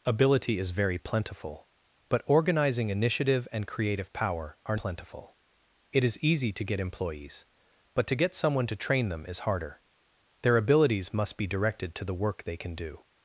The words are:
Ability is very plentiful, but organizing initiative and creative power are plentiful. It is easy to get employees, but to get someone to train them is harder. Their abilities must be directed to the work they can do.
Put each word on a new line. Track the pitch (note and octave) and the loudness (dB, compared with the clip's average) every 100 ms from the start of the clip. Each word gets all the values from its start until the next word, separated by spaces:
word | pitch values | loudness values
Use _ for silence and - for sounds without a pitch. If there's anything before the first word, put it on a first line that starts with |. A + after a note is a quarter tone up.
Ability | - A2+ C3+ C3+ - G2 | 0 4 4 4 2 0
is | F#2 | 0
very | F2+ G2+ F2+ | 0 0 0
plentiful, | - A2+ G#2 - D#2+ D2 _ _ _ _ _ | -2 -2 -2 -8 -10 -12 _ _ _ _ _
but | A#2+ | -2
organizing | - D3 E3 D#3 C#3+ B2 A2 | 4 4 4 2 2 2 0
initiative | G2+ A#2 - C3+ C3 B2 | 2 2 2 2 2 0
and | A2+ G#2 | -6 -4
creative | - G#2+ G2+ F#2 | -2 0 0 -4
power | - G#2+ E2+ D#2 - | -4 -2 -2 -6 -10
are | - G#2+ | -4 -2
plentiful. | G2 F2 - - - _ _ _ _ _ _ | -2 -6 -12 -16 -18 _ _ _ _ _ _
It | C3+ | 2
is | B2 - | 2 2
easy | D3+ E3 B2 | 0 2 0
to | - | -2
get | G2+ G2 | -4 -2
employees, | F#2 - F2+ D2+ D2 - - _ _ _ _ | -4 -4 -6 -6 -10 -12 -14 _ _ _ _
but | - A#2 | -2 -2
to | B2+ | 0
get | F3+ | 0
someone | - D#3 C#3 A#2+ | 2 2 0 -2
to | |
train | G#2+ - C3+ A2 | -4 -2 0 0
them | D#2+ D#2 | -4 -6
is | F2+ | -4
harder. | - F#2 D#2 - _ _ _ _ _ _ | -2 -2 -4 -12 _ _ _ _ _ _
Their | B2 A#2 | 4 4
abilities | G#2+ D3+ D3 G#2 F2+ | 6 6 6 2 0
must | G#2+ G#2 - | -2 -2 -2
be | G2 | -4
directed | G2 G#2+ - F2+ | 0 -2 -2 -8
to | - | -6
the | F#2+ | -6
work | F2+ G#2 - | -2 -2 -4
they | - E2+ | -10 -8
can | F2+ | -8
do. | E2 E2 - _ _ | -8 -10 -12 _ _